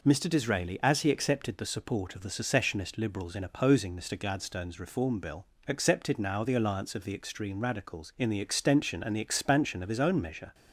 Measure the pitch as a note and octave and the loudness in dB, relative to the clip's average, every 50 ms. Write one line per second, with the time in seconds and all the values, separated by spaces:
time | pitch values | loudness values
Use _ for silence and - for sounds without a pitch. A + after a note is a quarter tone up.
0 | _ C#3 C#3+ C#3 - F3 E3 D3+ A2+ A#2 G#2 F#2 F2+ F2 F#2+ - - C3 D3+ D3 | _ 6 6 6 4 2 2 2 4 4 2 2 2 -4 -4 2 4 4 4 6
1 | - D3+ C3+ - - - C#3+ C3+ - - - - A2 - - A2 - - B2 G#2 | 4 2 2 2 2 2 2 2 0 -8 -6 -6 -6 -6 -6 -6 -4 -2 -2 -2
2 | F#2+ F2+ - F#2+ F#2+ G2 - - A2+ - - C3 - - - G2+ F#2 - - - | -2 -4 -10 -10 -10 -8 -6 -6 -2 2 2 2 2 2 -2 -2 -4 -4 -4 -4
3 | G#2+ G#2+ F#2 G2 F2+ E2+ F2 G2+ F#2 F2+ - - B2+ C3+ C#3 A#2+ G#2 F2+ F2+ F2 | -4 -4 -4 -6 -8 -6 -6 -6 -6 -6 -2 2 6 6 6 6 4 -2 -6 -8
4 | - - G#2 F#2 - G2+ G2 F#2+ - - - F#2+ F2 F2+ E2+ - F#2 - - B2 | -6 -6 -6 -4 -2 -4 -4 -4 -6 -6 -6 -6 -6 -6 -8 -10 -12 -6 -4 -2
5 | C3 C3 A#2+ G2 E2+ E2 D2+ E2 - _ _ _ _ - C3+ C#3+ - - F3 E3+ | 0 0 0 -2 -4 -6 -8 -10 -14 _ _ _ _ -6 -4 0 2 2 2 2
6 | - - C3 - G2+ G2 G2 G#2 A2 C3 B2+ A#2+ A2 G#2 G2 F#2+ G2+ - - G#2 | 0 -2 -2 0 0 0 0 0 0 2 2 2 2 2 0 -2 -4 -6 -8 -8
7 | F#2 G2 G2 - - - - - G#2+ G2+ G2 G2 A#2 B2 A#2+ G#2 - - - E2 | -6 -6 -8 -8 -8 -12 -8 -8 -6 -6 -4 -4 -2 -2 -4 -4 -8 -10 -12 -12
8 | E2 - _ - B2+ A2+ G#2+ G2+ G2+ - - - - D3 C#3 C#3+ - - - F2 | -12 -14 _ -2 0 0 0 0 -2 -2 -4 0 4 6 4 6 4 2 -4 -4
9 | F#2 A2+ G#2 A2 - - - - - - C#3 D3 C#3+ - - F#2 F2+ F#2+ A2 A#2 | -4 -2 -2 -2 -2 -2 -4 -2 2 4 4 4 4 0 -4 -6 -4 -4 0 0
10 | C#3+ E3+ F#3+ D3+ - D#2+ - - F#2+ F2 _ _ _ _ | 2 2 2 0 -2 -2 -8 -12 -14 -16 _ _ _ _